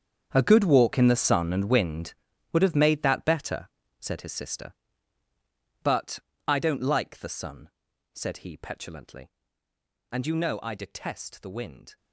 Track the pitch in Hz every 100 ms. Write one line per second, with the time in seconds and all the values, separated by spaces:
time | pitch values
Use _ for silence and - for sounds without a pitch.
0 | _ _ _ 135 127 220 196 135 117 -
1 | 123 120 - 98 85 92 101 123 87 78
2 | 85 - _ _ _ 165 180 147 151 151
3 | 143 131 - 160 - - 87 _ _ _
4 | - 82 - - 71 - - _ _ _
5 | _ _ _ _ _ _ _ _ 143 127
6 | - - _ _ - 143 160 147 131 143
7 | - - 85 - 78 69 - _ _ _
8 | _ - - 90 90 78 - - - 78
9 | 58 64 65 _ _ _ _ _ _ _
10 | _ 123 131 160 165 110 113 110 101 -
11 | 175 - - - 98 101 101 64 - -
12 | _